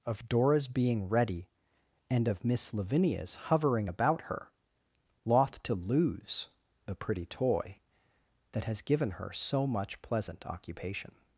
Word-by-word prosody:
Of 115 0 -6
Dora's 135 +4 +4
being 125 -6 0
ready, 100 -6 +1 0.6
and 120 -2 +2
of 100 -5 -1
Miss 120 0 +2
Lavinia's 140 - +2
hovering 145 -10 +2
about 90 -3 +1
her, - - -8 0.7
loth 125 +4 +4
to 120 - -1
lose 130 - 0 0.4
the - - -7
pretty 90 -2 -4
toy 105 -1 -1 0.7
that - - -2
has 110 -2 -1
given 150 -4 +1
her 90 - -10
so 135 0 +2
much 100 -6 -4
pleasant 110 -4 -3
occupation. 95 +2 -8
120 Hz, 130 wpm, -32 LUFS, 100-135 Hz, 0.7 s, Dora's